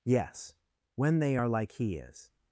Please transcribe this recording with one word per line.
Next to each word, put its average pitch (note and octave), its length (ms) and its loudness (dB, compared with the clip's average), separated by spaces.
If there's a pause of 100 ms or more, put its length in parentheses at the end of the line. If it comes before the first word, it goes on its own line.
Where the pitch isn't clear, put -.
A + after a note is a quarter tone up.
Yes, - 500 0 (400)
when D#3 240 2
they C#3 180 2
are A#2+ 140 0
like A2 240 -2
he G#2 240 -2
is. B1 340 -16 (220)